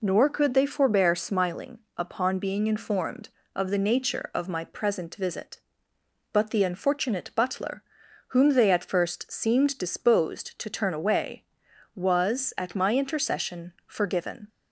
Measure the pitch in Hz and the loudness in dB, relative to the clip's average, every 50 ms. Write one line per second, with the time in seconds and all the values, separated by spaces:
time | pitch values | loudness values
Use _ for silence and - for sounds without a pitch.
0 | 220 190 190 208 262 294 294 - 294 277 262 269 277 277 - - 277 247 208 196 | 0 4 4 4 4 4 4 2 0 4 4 2 2 2 2 2 2 4 4 4
1 | 185 175 - - - - 202 190 180 175 165 101 92 - - - _ _ _ - | 4 4 2 0 -2 -2 0 0 0 0 -2 -6 -10 -12 -14 -18 _ _ _ -8
2 | 175 175 - - 180 185 190 185 185 190 196 202 214 220 214 202 - - 208 190 | -8 -8 -2 -2 0 0 0 0 -2 -2 -2 0 0 0 0 -2 -2 -2 -2 -2
3 | 160 127 - - - - _ _ _ _ _ - 196 185 202 196 196 208 233 262 | -2 -4 -6 -10 -16 -18 _ _ _ _ _ -4 -2 0 0 0 2 2 0 0
4 | 254 - - - - - - - 170 185 175 160 170 - - - 214 208 202 202 | 0 -2 -6 -6 -8 -4 -6 -4 -4 -2 -4 -6 -6 -8 -8 -2 -2 -2 -2 -2
5 | 170 165 - - 196 185 175 - - _ - _ _ _ _ _ _ _ _ _ | -8 -10 -6 -4 -4 -4 -4 -6 -12 _ -18 _ _ _ _ _ _ _ _ _
6 | _ _ _ _ _ _ - 208 220 220 - 214 196 180 180 - - 277 285 285 | _ _ _ _ _ _ 0 0 0 2 0 0 0 0 -2 -2 -2 -2 0 0
7 | - 262 208 180 - - _ - 240 262 - - - - - 202 _ _ _ _ | -2 -4 -4 -4 -6 -4 _ -2 -2 -2 -4 -8 -8 -8 -8 -12 _ _ _ _
8 | - _ - - _ _ - 247 277 294 277 254 226 196 185 175 - - - 180 | -20 _ -20 -20 _ _ 4 4 6 6 6 6 6 6 4 2 0 0 0 0
9 | 175 170 - - - _ - - - 226 233 254 285 277 - _ - - - - | 0 0 -2 -12 -12 _ -10 -4 0 2 2 4 2 2 0 _ -6 -6 -6 0
10 | _ 240 233 185 160 - - - - - - - - 208 - - 214 190 170 151 | _ 4 4 4 2 0 -4 -10 -12 -16 -14 -10 -10 -10 -4 -2 -2 -2 -2 -2
11 | 165 208 208 165 - - - - _ _ _ _ _ _ _ - - _ _ 196 | -2 0 0 0 -2 -4 -10 -14 _ _ _ _ _ _ _ -20 -20 _ _ -2
12 | 175 185 180 175 180 196 240 262 - - - - 185 175 - 190 190 202 233 269 | 0 2 2 2 2 0 -2 -2 -4 -6 -6 -6 -8 -6 -2 0 2 2 2 0
13 | 277 262 320 294 - - - 160 - - 175 175 170 175 _ _ _ _ - - | 0 -2 -2 -4 -2 -2 -2 -4 -4 -8 -8 -10 -12 -12 _ _ _ _ -4 -4
14 | 208 175 185 175 - - - - 202 - _ _ _ _ | -2 0 0 -2 -2 -4 -10 -10 -16 -20 _ _ _ _